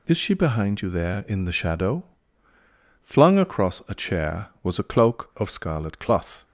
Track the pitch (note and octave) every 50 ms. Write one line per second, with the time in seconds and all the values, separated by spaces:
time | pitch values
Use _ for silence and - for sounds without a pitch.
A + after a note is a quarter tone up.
0 | _ - E3+ - - - G3 F#3+ F#3 D3 A2+ A#2 G2+ G2+ G#2 G2 - F#2 F2+ E2+
1 | E2+ F2 F#2+ G#2 G2 - G#2 F#2+ F#2 F2 E2+ - - F2 E2 E2 F#2+ G2 C3 F3
2 | - _ _ _ _ _ _ _ _ _ _ _ _ _ _ _ _ _ _ _
3 | _ - - C#3 D3 F3 G3 G3 F#3 - - - G2 F#2 - - - - G#2 -
4 | - - F#2+ E2+ D#2 D2+ E2 F2+ G2+ - _ _ _ F#2 F2 - - - - B2+
5 | A#2 A#2 A#2 - - _ _ - G#2+ - - - - E2+ D#2 D#2 D#2 D#2+ - _
6 | - - A2+ F2 - - - - _ _